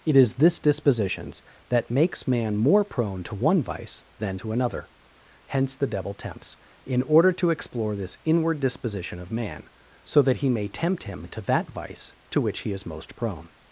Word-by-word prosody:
It 155 -4 +3
is 125 -5 +8
this 165 +6 +6
dispositions 140 -9 +2 0.3
that 120 -2 +1
makes 155 +8 +1
man 115 -5 0
more 150 - +5
prone 105 - -4
to 105 - -7
one - - +3
vice - - -7
than 95 -3 -4
to 110 +3 -6
another: 120 +1 -2 0.6
hence 135 0 0
the 140 0 -1
devil 100 +1 -5
tempts, - - -7 0.3
in 125 -1 +1
order 160 +7 +6
to 175 -1 +1
explore 110 -9 -2
this 95 -2 -4
inward 160 -1 +2
disposition 115 -9 -1
of 90 +3 -11
man, 110 -3 -5 0.4
so 145 - +5
that 130 -1 +2
he 140 - 0
may 110 -5 0
tempt 170 - -1
him 100 -4 -9
to - - -5
that - - 0
vice - - -7 0.2
to - - +2
which - - -2
he 105 - -4
is 95 0 -2
most 80 -2 -4
prone. 85 -9 -5
120 Hz, 190 wpm, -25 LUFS, 100-145 Hz, 0.6 s, is